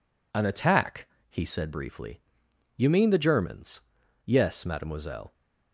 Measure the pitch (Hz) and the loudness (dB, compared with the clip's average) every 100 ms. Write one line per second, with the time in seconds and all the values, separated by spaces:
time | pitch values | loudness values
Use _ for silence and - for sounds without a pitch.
0 | _ _ _ 107 104 - 156 185 - - | _ _ _ -2 -2 2 4 4 2 -10
1 | - _ _ - 80 - 78 76 69 - | -20 _ _ -6 -4 -4 -6 -6 -8 -10
2 | 57 - _ _ _ _ _ - 131 175 | -12 -12 _ _ _ _ _ 0 2 4
3 | 220 190 151 143 80 50 - - _ _ | 4 4 4 2 0 -6 -14 -16 _ _
4 | _ _ - 127 95 - 90 78 78 76 | _ _ 0 2 2 -2 -6 -6 -6 -8
5 | 73 58 50 _ _ _ _ | -8 -12 -14 _ _ _ _